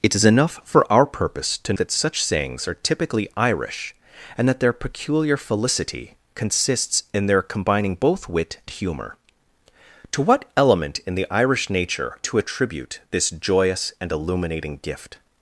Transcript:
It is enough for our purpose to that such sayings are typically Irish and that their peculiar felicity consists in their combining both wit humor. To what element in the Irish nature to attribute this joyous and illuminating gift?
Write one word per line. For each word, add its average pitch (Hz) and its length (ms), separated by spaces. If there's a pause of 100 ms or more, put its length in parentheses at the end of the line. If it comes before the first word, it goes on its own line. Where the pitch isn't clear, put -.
It 107 120
is 104 100
enough 123 380
for - 280
our 120 140
purpose - 540
to - 160
that 90 140
such - 320
sayings 67 460
are 87 60
typically 156 600
Irish 101 600 (420)
and 120 100
that 131 140
their 120 140
peculiar 147 640
felicity - 800 (180)
consists - 680 (100)
in 101 120
their 98 160
combining 101 520
both 156 340
wit 82 300 (120)
humor. 76 460 (960)
To - 100
what 226 240 (100)
element 92 520
in 90 80
the 92 160
Irish 123 380
nature 90 520
to - 180
attribute - 600 (100)
this - 200
joyous 92 680
and 90 100
illuminating 80 720
gift? - 360 (220)